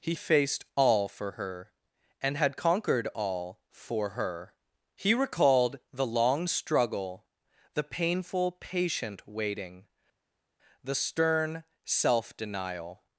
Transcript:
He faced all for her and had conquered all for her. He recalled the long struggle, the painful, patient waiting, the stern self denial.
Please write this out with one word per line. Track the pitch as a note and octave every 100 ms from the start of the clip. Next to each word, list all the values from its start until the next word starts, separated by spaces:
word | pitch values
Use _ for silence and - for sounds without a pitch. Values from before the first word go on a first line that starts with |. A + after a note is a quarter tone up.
He | - E3+
faced | - D3+ C#3 - - -
all | C3+ G#2+ G2+
for | - G2+
her | F#2+ F#2+ F2+ F#2 _ _ _ _ _
and | C3+ C#3+
had | D3
conquered | C3+ E3+ E3+ - B2+ G#2
all | G#2+ G2+ F#2 F2+ - _
for | - - A2+ G2+
her. | G#2+ G2+ E2+ F2+ _ _ _ _
He | _ F#3+
recalled | A#3 C4+ E3 C#3+ C3 B2 C3 _
the | B2+ B2+
long | A#2 A#2+ D3 F3
struggle, | - - D3 A#2 G#2+ F#2+ F#2 _ _ _ _ _
the | -
painful, | D3 - E3+ F3+ F3+ F#3 F3+
patient | - - F3+ F3 - A2+ G2+ -
waiting, | G#2+ G#2+ G2+ F2+ F2+ G2 _ _ _ _ _ _ _ _ _
the | B2+
stern | C#3 - - D#3+ D#3+ D#3 D#3+ - _
self | - - C#3+ A#2+ - -
denial. | G#2+ G2+ F#2 F2+ E2+ F#2 _